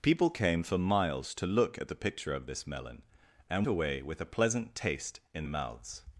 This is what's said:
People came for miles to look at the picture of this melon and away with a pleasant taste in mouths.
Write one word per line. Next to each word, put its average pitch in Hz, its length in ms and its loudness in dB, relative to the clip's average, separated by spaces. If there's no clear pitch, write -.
People 165 300 6
came 85 320 2
for 92 160 0
miles 90 560 2
to - 100 -4
look 104 340 2
at - 80 -6
the - 80 -6
picture - 380 -4
of 65 140 -4
this - 180 -8
melon 64 380 -8
and 98 180 2
away 76 380 0
with 78 180 -6
a 85 40 -4
pleasant 113 500 0
taste - 440 -4
in 78 140 -6
mouths. 64 560 -6